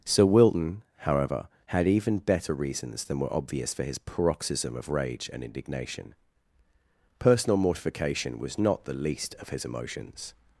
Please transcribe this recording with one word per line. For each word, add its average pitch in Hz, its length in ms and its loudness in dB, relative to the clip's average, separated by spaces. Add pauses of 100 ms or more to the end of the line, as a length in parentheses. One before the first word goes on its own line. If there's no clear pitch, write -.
Sir - 200 6
Wilton, 98 580 6 (140)
however, 69 500 0 (200)
had 90 200 2
even 104 320 2
better 90 340 0
reasons 67 520 -6
than 71 140 -4
were 67 140 -2
obvious 67 400 -4
for - 100 -6
his 65 140 -6
paroxysm 76 760 -2
of 62 140 -10
rage 67 420 -4
and 64 120 -8
indignation; 62 720 -8 (1040)
personal 117 380 6
mortification 76 840 -2
was 64 180 -8
not 104 280 2
the 67 80 -6
least 71 420 -4
of - 140 -14
his 67 140 -6
emotions. 60 680 -10 (260)